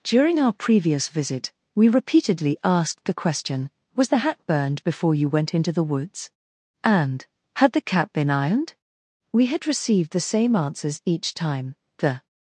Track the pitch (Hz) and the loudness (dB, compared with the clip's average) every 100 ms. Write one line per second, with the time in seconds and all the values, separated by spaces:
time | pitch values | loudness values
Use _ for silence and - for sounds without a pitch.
0 | - 233 302 330 262 - - 220 165 143 | 2 4 4 2 0 0 2 2 4 0
1 | - 160 139 131 - _ _ - 226 254 | -2 -4 -4 -6 -8 _ _ 2 4 4
2 | - 320 - 170 147 - 190 180 160 - | 2 2 2 0 0 0 2 2 0 -4
3 | - - 175 147 - 135 135 _ _ - | -6 -2 -2 -4 -6 -6 -6 _ _ -2
4 | 262 262 285 302 - 151 139 143 - - | 0 2 0 -4 -2 0 0 -2 -4 -2
5 | 170 151 147 156 156 165 160 165 156 139 | 0 2 2 0 0 0 0 -2 -2 -4
6 | 151 - - _ _ _ _ _ 226 196 | -6 -12 -18 _ _ _ _ _ 0 0
7 | 139 131 - _ _ - 269 311 - 185 | 0 -4 -10 _ _ 2 2 2 0 -2
8 | 156 - 143 139 143 226 330 _ _ _ | 0 -2 0 0 0 -2 -4 _ _ _
9 | _ _ _ 226 247 302 311 269 - 202 | _ _ _ 0 0 0 -4 -4 0 0
10 | 160 180 - 214 240 214 143 156 151 151 | 0 -4 -2 0 2 2 0 -4 -8 -4
11 | - 165 - - 160 135 131 143 _ - | -4 -2 -4 -6 -4 -4 -8 -12 _ -4
12 | 151 127 _ _ | -2 -2 _ _